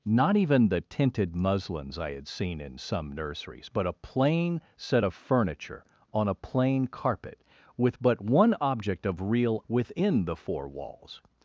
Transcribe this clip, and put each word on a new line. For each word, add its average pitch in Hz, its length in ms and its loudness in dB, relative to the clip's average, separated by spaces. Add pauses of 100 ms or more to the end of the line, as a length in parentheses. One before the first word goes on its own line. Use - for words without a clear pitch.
Not 127 320 4
even 143 340 6
the 87 120 2
tinted 107 540 0
muslins 87 640 -2
I 76 140 -4
had 69 140 -12
seen 90 320 -6
in 67 200 -12
some 78 340 -6
nurseries; 73 560 -10
but 101 160 0
a 87 80 -2
plain 165 680 0 (140)
set 117 300 0
of 92 100 -2
furniture - 720 -2 (300)
on 107 140 2
a 98 60 0
plain 131 540 0
carpet - 540 -6 (340)
with 123 260 0
but 117 200 2
one 170 400 4
object 107 440 -2
of 92 160 -2
real 113 460 0
within 120 580 0
the 82 100 -2
four 71 320 -6
walls. 69 540 -14 (220)